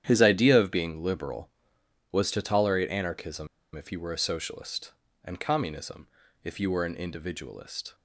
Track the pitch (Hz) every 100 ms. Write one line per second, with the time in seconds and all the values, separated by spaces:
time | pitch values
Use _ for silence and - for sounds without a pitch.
0 | - 117 110 95 127 127 98 90 85 80
1 | 87 90 71 60 - _ _ _ _ _
2 | _ 95 98 107 - 104 104 92 92 95
3 | 90 85 85 78 76 _ _ 76 - 90
4 | 82 80 - 82 - - - - - _
5 | _ _ - 90 - 151 90 76 - -
6 | - _ _ _ 85 - 98 90 85 -
7 | 87 82 85 78 64 50 - - - _